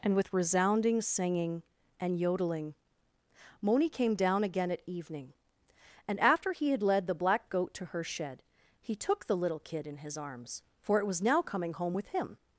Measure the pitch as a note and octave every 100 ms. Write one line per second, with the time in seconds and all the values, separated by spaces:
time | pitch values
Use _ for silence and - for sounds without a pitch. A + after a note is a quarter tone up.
0 | G#3 G3 - F#3+ E3+ F3+ F#3+ G#3+ A3+ A3+
1 | G#3+ - F3+ F3 E3+ E3+ - _ _ _
2 | F3+ F3 F3 F#3 E3+ D#3+ D3+ - _ _
3 | _ _ _ - - - G3+ B3 D#4+ -
4 | A#3+ G3 F#3 G3 G#3 F#3 F3+ F3+ - F3
5 | D#3 D3+ C3 _ _ _ _ _ - -
6 | - G3+ A#3+ D#4+ F#4+ F4 D4 C4+ G3+ G3
7 | F3+ D#3+ F3+ A3 - F#3 F3+ - F#3 E3+
8 | E3 - D3 C3 _ _ _ _ - G#3+
9 | - G4+ - F#3 F3 D#3+ - D#3+ D3 C#3+
10 | D3+ D3 D3 B2 A#2+ - _ _ - G#3
11 | G#3 F3 G#3 D4+ E4+ F#3+ E3+ D#3+ F3 F#3
12 | - F#4+ - G#3+ _